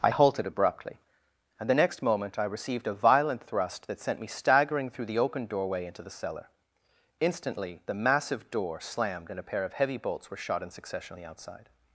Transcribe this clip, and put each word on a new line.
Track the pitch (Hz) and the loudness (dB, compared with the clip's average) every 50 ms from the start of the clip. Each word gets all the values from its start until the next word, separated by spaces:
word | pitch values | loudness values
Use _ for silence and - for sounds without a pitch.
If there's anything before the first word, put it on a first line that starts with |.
| - | 4
I | |
halted | 110 120 - 147 139 135 - - | 4 6 6 6 6 6 2 -6
abruptly; | 95 - - 98 92 - - - - - _ _ _ _ _ _ _ _ _ _ _ _ _ | -4 2 2 2 2 2 0 -14 -14 -14 _ _ _ _ _ _ _ _ _ _ _ _ _
and | 110 117 | 0 2
the | 127 | 4
next | 143 170 175 - - 131 | 4 4 2 2 -2 0
moment | 123 110 101 101 101 - | 2 2 2 0 -4 -2
I | - 104 | -2 -2
received | 101 101 107 - - 123 120 - | -2 -4 -6 -4 -4 -4 -4 -4
a | 113 101 | -4 -4
violent | 101 120 117 127 139 147 156 131 113 | 4 6 8 8 8 4 2 -4 -6
thrust | - - 117 104 92 90 - - - | -8 -4 -2 0 0 -2 -4 -12 -8
that | - 101 - | -8 -8 -4
sent | - 135 110 - | -4 -4 -4 -4
me | 113 | -6
staggering | 104 - - - 143 131 139 147 147 151 143 135 123 | -10 -10 -2 4 6 6 6 6 4 0 -2 -2 -4
through | - - 117 | -6 -6 -6
the | 104 107 | -2 2
open | 113 123 139 - 143 120 | 2 2 2 0 -4 -6
doorway | 104 107 98 98 95 95 90 90 | -2 -2 -2 0 0 -2 -4 -4
into | 87 87 - 87 | -6 -10 -12 -14
the | 92 | -14
cellar. | - - - 85 80 78 - _ _ _ _ _ _ _ _ _ _ _ _ _ _ _ | -10 -6 -6 -6 -6 -8 -12 _ _ _ _ _ _ _ _ _ _ _ _ _ _ _
Instantly, | 156 175 165 - - 135 113 - 98 90 87 90 _ | 0 0 0 -2 -6 -6 -4 -4 -6 -6 -8 -10 _
the | - 101 | -6 -4
massive | 101 110 127 135 147 - - 139 110 - _ | 0 2 4 4 4 2 -2 -6 -6 -6 _
door | - 113 98 85 80 80 | -4 -2 -2 -2 -6 -8
slammed | - - - - 113 101 92 87 82 | -10 -8 -4 -2 -2 -2 -2 -6 -8
and | - 95 92 | -8 -10 -10
a | 90 - | -8 -4
pair | - 101 95 | -4 -4 -4
of | 92 - | -4 0
heavy | - 139 135 135 | 0 0 0 0
bolts | 113 - 104 87 78 - - | -4 -4 -4 -4 -4 -8 -12
were | - | -12
shot | - - - 92 87 | -12 -4 -4 -4 -4
in | 87 87 | -4 -8
succession | - - - - - 90 - - 95 | -12 -14 -12 -8 -8 -8 -8 -10 -14
on | |
the | 90 87 | -14 -14
outside. | 82 80 - - - 92 - - _ _ _ _ _ | -16 -16 -16 -16 -16 -16 -18 -20 _ _ _ _ _